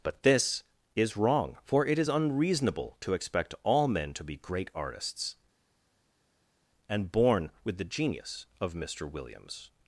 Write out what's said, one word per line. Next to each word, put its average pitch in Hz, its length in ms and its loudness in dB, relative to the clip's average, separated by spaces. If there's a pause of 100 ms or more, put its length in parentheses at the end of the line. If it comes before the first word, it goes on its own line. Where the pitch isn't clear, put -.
But - 200 -6
this 135 400 4 (320)
is 110 220 0
wrong; 110 460 2
for 139 220 2
it 151 140 0
is 156 100 2
unreasonable 143 920 2
to 95 100 -2
expect 85 420 -2 (100)
all 143 220 4
men 76 280 -2
to - 100 -12
be 76 120 -8
great 90 380 -6
artists, - 640 -8 (1500)
and 104 240 -2
born 110 400 4 (140)
with 95 140 -2
the 92 80 -2
genius - 600 -4 (140)
of 87 140 -4
Mister 80 340 -6
Williams. 60 600 -12 (180)